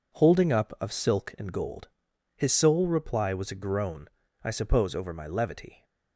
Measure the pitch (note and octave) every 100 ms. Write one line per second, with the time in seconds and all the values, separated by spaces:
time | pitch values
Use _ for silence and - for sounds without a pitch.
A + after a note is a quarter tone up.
0 | _ - D#3 F3+ F3 A2+ A2 - G#2+ -
1 | - G2+ - - G2+ F#2+ E2 - - _
2 | _ _ _ _ C#3 - D#3 D#3+ F3+ D#3+
3 | - A2+ G2 F#2+ G2 F#2+ G2 G2 G2 D#2
4 | D2 _ _ _ A#2+ - A2 B2+ F#2+ D#2+
5 | F#2 E2 D2+ F#2 A2+ - - - _ _
6 | _